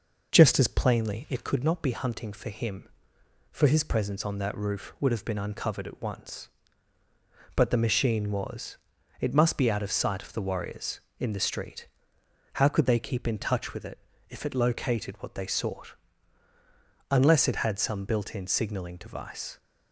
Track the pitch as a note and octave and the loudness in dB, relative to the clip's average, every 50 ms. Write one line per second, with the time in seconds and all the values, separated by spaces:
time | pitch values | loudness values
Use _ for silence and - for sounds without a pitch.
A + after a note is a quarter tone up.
0 | _ _ _ _ _ _ - - D#3+ - - - B2 - - - - C3 A#2+ A#2 | _ _ _ _ _ _ 10 10 10 10 10 4 2 4 2 2 4 4 2 2
1 | A2 G#2+ G2+ G#2 - - C#3 - - - - B2 B2+ D#3 D3+ - - C3+ A2 - | 0 -2 -4 -6 -6 -6 -6 -6 -2 -2 -2 0 2 0 0 0 -2 -4 -2 -2
2 | - B2 A2+ - - G#2+ G2+ - - A2+ G2 - A#2+ G#2+ F#2+ F#2+ - - - _ | -4 -4 -4 -4 -8 -8 -8 -8 -8 -10 -6 -4 -6 -6 -6 -8 -12 -16 -20 _
3 | _ _ _ _ - _ _ _ _ _ - - C#3+ C3 C#3+ D#3 - - - A2+ | _ _ _ _ -20 _ _ _ _ _ 0 2 4 4 4 2 2 0 0 0
4 | G#2 G2+ G2+ G2 - G#2 G2+ G2+ G2 G2+ - G2+ G#2 G#2 G2+ G2 - - - _ | 0 -2 -6 -4 -4 -4 -4 -2 -4 -4 -2 -2 -2 -2 -2 -4 -6 -14 -8 _
5 | C#3+ C3 A#2 G#2+ - - G#2 G#2 G2+ G#2 G2+ - - A2+ G2+ - F#2+ G#2 - - | 0 0 0 0 -2 -4 -4 -2 -2 -4 -4 -2 -4 -4 -4 -4 -8 -8 -8 -6
6 | A2+ G#2+ G2+ - - - - - - - _ _ _ _ _ _ _ _ _ _ | -6 -6 -6 -6 -12 -14 -14 -14 -16 -18 _ _ _ _ _ _ _ _ _ _
7 | _ _ _ _ _ _ _ - - - - - B2+ - - A#2 A2+ A2 - - | _ _ _ _ _ _ _ -20 -20 -4 2 2 2 4 4 2 2 2 2 2
8 | - B2 A2+ G#2+ G#2 G#2 G#2 G2+ G2 - - A#2 - - - _ _ _ _ _ | 2 2 2 0 0 -2 -2 -2 -4 -6 -8 -10 -12 -14 -14 _ _ _ _ _
9 | _ _ _ - - C3 C3+ F3 E3 D#3+ - - C3 A#2 G#2 G#2 G#2 G2 - - | _ _ _ -4 -4 2 4 6 4 6 4 2 2 2 2 0 -2 -2 -2 -2
10 | - A2+ G2 F#2 - - - A2+ F#2+ F#2+ F#2 F2+ F2 E2+ - - - - - - | 0 -2 -2 -4 -8 -8 -6 -4 -2 -2 -2 -2 -2 -6 -8 -8 -8 -8 -8 -10
11 | _ _ _ _ A#2+ A#2 G2+ G2 - - - A2+ F#2 - - - - - _ _ | _ _ _ _ -4 -2 -2 -2 -2 -2 -4 -6 -8 -8 -12 -16 -18 -18 _ _
12 | _ _ _ _ _ _ _ _ _ _ - - C#3 D3 - - B2 C3 A#2+ A#2 | _ _ _ _ _ _ _ _ _ _ 0 2 2 4 4 4 4 4 2 2
13 | - - C3 A#2+ - A#2+ A2 G#2 - - B2+ A#2+ - - - G2+ G2 F#2+ - - | 0 -2 -6 -2 -2 -2 -4 -2 0 0 0 0 -2 -6 -8 -8 -8 -8 -12 -14
14 | _ _ _ _ _ _ B2 - - D3 - B2+ B2 B2 A#2+ - - C3+ A#2+ A2+ | _ _ _ _ _ _ -12 -8 -6 -4 0 0 0 0 0 -2 -2 -2 -2 -2
15 | - - - - - - _ F#2+ F#2+ - - - - A2 - - - - - _ | -2 -8 -10 -10 -12 -10 _ -8 -6 -4 -4 -2 -2 -4 -4 -6 -12 -18 -20 _
16 | _ _ _ _ _ _ _ _ _ _ _ _ _ _ _ _ _ _ _ _ | _ _ _ _ _ _ _ _ _ _ _ _ _ _ _ _ _ _ _ _
17 | _ _ C#3 C3+ C3 D3 E3 - - - A2 - - A2+ G2+ - - - G#2+ G2 | _ _ 2 4 6 6 6 6 4 0 0 0 -2 -2 -2 -2 -4 -4 -4 -6
18 | G2 - A2 G#2+ G2 - - G#2 F#2 - - - A#2+ G#2 G#2+ G2 F2 F2 F2 E2+ | -2 -2 -2 -2 -2 -4 -8 -8 -6 -4 -2 -2 -2 -2 -4 -6 -6 -6 -10 -12
19 | - - - - - - - - - - - _ _ _ _ _ _ _ | -12 -10 -10 -10 -10 -10 -10 -10 -12 -12 -12 _ _ _ _ _ _ _